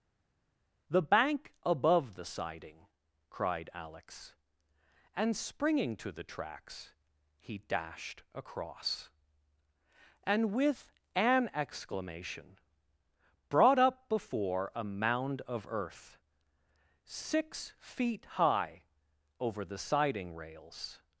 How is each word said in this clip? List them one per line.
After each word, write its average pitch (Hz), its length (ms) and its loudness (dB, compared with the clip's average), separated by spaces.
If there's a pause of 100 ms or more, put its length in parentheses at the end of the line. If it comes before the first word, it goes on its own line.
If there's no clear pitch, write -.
(880)
"The 170 140 4
bank 262 500 4 (120)
above 151 500 4
the 87 100 -10
siding!" 82 640 -10 (420)
cried 87 460 -2
Alex, 80 600 -14 (800)
and 220 200 0
springing 254 600 0
to 95 160 -6
the 80 100 -10
tracks, - 720 -12 (480)
he 104 160 -8
dashed - 720 -6
across, - 800 -8 (1120)
and 208 300 2
with 269 400 0 (200)
an 240 400 2
exclamation 92 1080 -6 (880)
brought 247 320 8
up 254 280 4
before 98 680 0
a 113 80 -4
mound 120 580 0
of 117 260 -6
earth - 500 -6 (840)
six - 760 -4
feet - 580 -4
high 117 460 2 (560)
over 104 240 0
the 95 140 -6
siding 107 580 0
rails. 80 680 -14 (180)